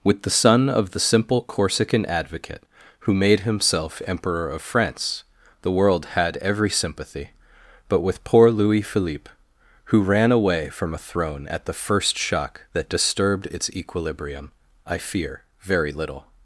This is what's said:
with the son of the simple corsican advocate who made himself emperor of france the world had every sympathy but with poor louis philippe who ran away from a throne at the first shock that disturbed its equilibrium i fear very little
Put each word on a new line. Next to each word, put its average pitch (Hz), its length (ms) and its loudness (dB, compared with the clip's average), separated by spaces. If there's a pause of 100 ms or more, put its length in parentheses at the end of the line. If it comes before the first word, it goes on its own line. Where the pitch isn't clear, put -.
with 101 200 2
the - 80 -2
son 123 360 4
of 110 240 0
the - 80 -8
simple 117 440 2
corsican - 640 0
advocate - 580 -6 (360)
who 107 120 0
made 101 280 4
himself 95 680 -2
emperor 85 420 -4
of 78 140 -8
france - 640 -2 (360)
the 95 100 0
world 92 420 4
had 85 240 0
every 104 340 0
sympathy - 580 -6 (580)
but 98 120 2
with 90 240 -2
poor 117 260 8
louis 107 320 2
philippe 87 480 -4 (560)
who 110 160 4
ran 104 300 4
away 92 380 2
from 82 260 -6
a - 80 -12
throne 73 460 -6
at - 160 -6
the 80 80 -6
first - 440 -2
shock - 440 -4 (120)
that - 160 -4
disturbed 98 580 0
its - 220 -6
equilibrium 76 840 -8 (360)
i 95 100 -4
fear 80 460 -6 (180)
very 87 300 -2
little 71 340 -8 (200)